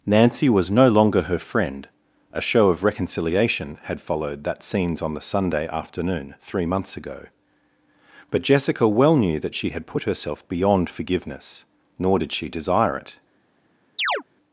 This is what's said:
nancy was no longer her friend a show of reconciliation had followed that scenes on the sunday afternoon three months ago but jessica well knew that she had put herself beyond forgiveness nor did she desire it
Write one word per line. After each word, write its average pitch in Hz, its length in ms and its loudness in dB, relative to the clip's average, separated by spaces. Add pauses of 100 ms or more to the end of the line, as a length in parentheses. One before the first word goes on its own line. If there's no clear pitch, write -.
nancy 117 440 4
was 95 220 2
no 123 180 6
longer 107 340 4
her 85 140 -2
friend 71 500 -4 (460)
a 80 80 -4
show 107 280 4
of 85 140 0
reconciliation 90 1000 -2
had 85 180 -8
followed 73 420 -4
that 82 200 -6
scenes 85 380 -2
on 80 120 -4
the 73 80 -8
sunday 82 460 -2
afternoon 82 760 -6
three 92 240 -4
months 95 320 -4
ago 69 280 -14 (1040)
but - 100 0
jessica 139 460 2
well 131 280 4
knew 90 240 2
that - 140 -6
she - 160 -6
had 80 160 -8
put - 180 -6
herself - 440 -6
beyond 92 420 2
forgiveness - 760 -6 (340)
nor 92 180 2
did 80 160 -2
she - 160 -6
desire 85 480 0
it - 240 -14 (1300)